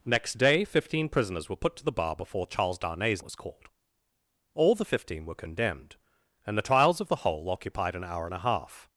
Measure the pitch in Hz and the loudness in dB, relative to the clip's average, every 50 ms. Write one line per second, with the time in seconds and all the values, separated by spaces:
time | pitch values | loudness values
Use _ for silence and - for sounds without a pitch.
0 | _ 120 120 117 - - - 110 127 139 147 165 208 - - 156 - - - 156 | _ 2 0 0 0 -4 0 4 6 6 6 4 2 2 0 -2 0 0 -2 -2
1 | 156 151 - 143 117 95 92 82 78 - 98 - - 165 - - - 151 117 90 | -2 0 0 0 0 0 -2 -6 -4 -6 -8 -2 -2 -4 -4 -2 -4 -2 0 0
2 | 82 82 80 - - - - 98 90 - - - 101 90 90 - - 85 82 82 | -2 -2 -2 -4 -8 -6 -4 -4 -4 -2 -2 0 0 0 -2 -4 -4 -6 -4 -2
3 | 104 117 107 - - - - - - 87 - _ _ - _ _ _ _ _ _ | 0 0 0 -2 -4 -14 -16 -12 -12 -14 -14 _ _ -20 _ _ _ _ _ _
4 | _ _ _ _ _ _ _ _ _ _ _ 151 156 180 233 208 208 - - 117 | _ _ _ _ _ _ _ _ _ _ _ 4 4 4 6 4 0 -2 -2 -2
5 | - - 85 78 80 80 78 - - 82 82 - 117 107 80 67 69 - - _ | -2 -6 -8 -8 -8 -10 -10 -10 -10 -8 -2 -2 0 -2 -2 -4 -12 -20 -20 _
6 | _ _ _ _ _ _ _ _ _ 107 104 107 - - 131 131 139 165 175 - | _ _ _ _ _ _ _ _ _ -2 -2 -2 2 4 6 6 6 6 4 0
7 | 202 - 165 - - 95 80 76 80 90 92 - - - _ - 92 87 87 87 | -2 -4 -4 0 0 -2 -2 -2 -4 -4 -6 -4 -6 -8 _ -4 -4 -4 -4 -6
8 | 92 87 87 85 82 85 92 90 90 123 113 85 - - - - - _ _ | -8 -8 -6 -6 -6 -6 -8 -4 0 0 0 0 -2 -10 -18 -20 -20 _ _